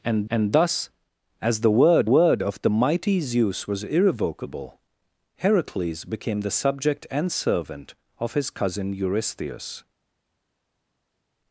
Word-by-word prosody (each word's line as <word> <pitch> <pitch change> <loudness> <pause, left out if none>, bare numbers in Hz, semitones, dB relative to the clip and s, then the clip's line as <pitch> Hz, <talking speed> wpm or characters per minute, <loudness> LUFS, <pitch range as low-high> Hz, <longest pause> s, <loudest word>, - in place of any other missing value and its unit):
And 110 -3 -1
and 110 -3 0
thus, 170 +3 +2 0.5
as 115 -1 0
the 115 -1 +4
word 140 +10 +5
word 170 0 +4
of 100 +1 -4
the - - +2
mighty 170 - +1
Zeus 120 - -1
was 100 0 -4
irrevocable, 180 - -1 0.6
Heracles 100 - -1
became 110 -1 -4
the 100 0 -4
subject 140 +4 0
and 150 +6 -2
servant 70 - -3 0.2
of 115 0 -5
his 145 -2 -1
cousin 100 0 -3
Eurystheus. 95 +3 -4
115 Hz, 120 wpm, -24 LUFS, 100-150 Hz, 0.6 s, word